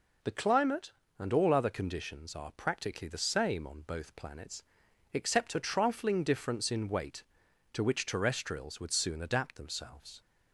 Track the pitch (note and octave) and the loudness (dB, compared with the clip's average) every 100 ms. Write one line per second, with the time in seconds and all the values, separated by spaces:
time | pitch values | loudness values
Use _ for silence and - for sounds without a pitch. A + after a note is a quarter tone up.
0 | _ _ - - G3+ B3+ C#4+ D4 - _ | _ _ -6 0 6 6 6 0 -6 _
1 | _ - G2 B2+ F3+ C#3+ A#2 - F#2+ F2 | _ -6 2 4 6 6 4 0 -2 -2
2 | - D2 D#2 - D#2 - - F3+ G#2 - | -6 -10 -10 -8 -10 -2 -2 -2 -6 -6
3 | E2 E2+ - G3 A3 F#2 D2 D2 C#2+ E2 | -10 -4 0 2 2 0 -4 -12 -6 -6
4 | D2+ - D#2+ D2 F#2 - _ _ _ _ | -6 -12 -12 -12 -12 -14 _ _ _ _
5 | _ C#3 - A#3+ - - - - A3+ A#3 | _ -4 2 2 2 -4 0 2 2 2
6 | A3 F#3+ D3+ C3+ - A#2+ - A#2 G#2 G2 | 0 2 2 0 0 -2 0 -2 0 -2
7 | C#2+ - - _ _ _ _ - A2 B2+ | -2 -12 -20 _ _ _ _ 0 2 2
8 | - F#2+ G#2+ B2+ - D2 C#2 - E2+ - | -2 0 2 0 -4 -6 -8 -10 -2 0
9 | F#2 D#2+ E2+ B2 C3+ - C#2+ - D#2 D2+ | 0 -2 0 0 0 -10 -10 -8 -10 -16
10 | - - _ _ _ | -18 -20 _ _ _